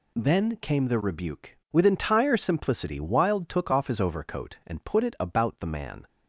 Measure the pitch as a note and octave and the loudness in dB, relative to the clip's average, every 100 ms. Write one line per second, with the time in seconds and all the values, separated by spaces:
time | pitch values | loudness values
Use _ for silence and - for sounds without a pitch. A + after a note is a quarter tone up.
0 | _ - A2+ F3+ A3 A3+ - C#3+ C3 A#2+ | _ -2 2 2 2 -2 -2 0 2 2
1 | G2+ D#2+ E2+ C#2+ - _ _ D#3+ G3 F#3+ | 0 -2 -6 -6 -14 _ _ 4 4 4
2 | - G#3+ C#4 A#3+ - E3 - A#2+ D#2 C#2+ | 2 2 4 2 2 0 0 -2 -2 -6
3 | D#2 B2 F#3 G#3 E3+ F3+ - C3+ - A2+ | -2 0 2 0 -2 -4 0 -2 0 -2
4 | F#2 D#2+ - C#2+ A#1 - - E2 - G#3+ | 0 -2 -8 -10 -10 -16 -12 -12 -2 0
5 | A#3+ - F2+ A2+ A#2 - E2 D#2 C2+ G1+ | 0 -4 -2 0 0 -2 -6 -6 -8 -12
6 | G1+ _ | -20 _